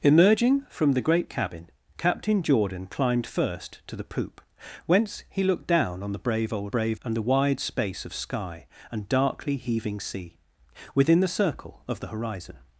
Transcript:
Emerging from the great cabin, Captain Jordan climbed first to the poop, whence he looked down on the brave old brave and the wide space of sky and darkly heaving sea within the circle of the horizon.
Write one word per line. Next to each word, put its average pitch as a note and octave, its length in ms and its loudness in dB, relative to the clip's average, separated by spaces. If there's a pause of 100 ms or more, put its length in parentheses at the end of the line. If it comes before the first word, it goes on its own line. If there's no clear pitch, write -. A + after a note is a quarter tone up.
Emerging A3 640 6
from C#3+ 260 2
the B2+ 80 2
great D#3+ 280 2
cabin, F2+ 400 -6 (300)
Captain G3+ 420 0
Jordan G2 460 0
climbed B2 400 0
first - 580 -4
to - 100 -10
the G2 140 -10
poop, - 320 -6 (460)
whence G3+ 420 0
he G3 140 -2
looked F#3 240 -2
down G2+ 340 0
on G2+ 100 -4
the F#2+ 140 -6
brave A2+ 260 0
old G2+ 220 -4
brave A2+ 300 0
and A2+ 120 -2
the A2+ 60 -2
wide C3+ 380 0
space - 440 -6
of F#2 80 -10
sky F2+ 540 -8 (240)
and G#2+ 180 -6
darkly C#3 480 0
heaving A2 440 -4
sea F#2 400 -10 (560)
within E3 260 6
the F#3 80 2
circle - 600 -2
of B2 120 -4
the F#2 80 -8
horizon. G#2+ 480 -8 (240)